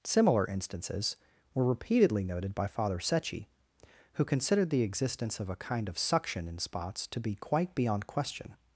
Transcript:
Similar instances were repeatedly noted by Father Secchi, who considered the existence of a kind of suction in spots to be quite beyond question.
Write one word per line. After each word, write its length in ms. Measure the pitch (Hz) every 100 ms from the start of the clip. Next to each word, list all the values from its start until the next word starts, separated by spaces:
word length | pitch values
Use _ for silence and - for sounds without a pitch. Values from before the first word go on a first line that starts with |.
Similar 440 | - 214 220 117 95
instances 680 | 98 - 90 - 98 101 - _ _ _
were 120 | 135
repeatedly 580 | 127 120 - 240 202 104
noted 320 | 92 90 95
by 100 | 101
Father 340 | 101 - 107 87
Secchi, 500 | - 165 - - - _ _ _ - - _
who 120 | -
considered 460 | 147 139 - 202 175
the 100 | 139
existence 580 | 110 - 131 - 113 -
of 100 | 95
a 60 |
kind 320 | 90 - 120 101
of 100 | 85
suction 500 | - 165 - 92 85
in 100 | 85
spots 480 | - 90 87 - -
to 120 | 120
be 160 | 110
quite 400 | 104 - 151 180
beyond 320 | - 120 104 -
question. 480 | - 139 - - - _